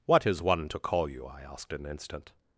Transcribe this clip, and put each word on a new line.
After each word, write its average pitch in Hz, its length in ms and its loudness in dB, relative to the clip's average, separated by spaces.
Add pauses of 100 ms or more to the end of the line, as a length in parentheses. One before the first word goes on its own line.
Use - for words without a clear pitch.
"'What 160 200 6
is 90 160 2
one 85 280 2
to - 100 -6
call 85 300 0
you?' 65 160 -10
I 67 160 -14
asked 69 320 -12
an 71 140 -8
instant. 73 460 -10 (240)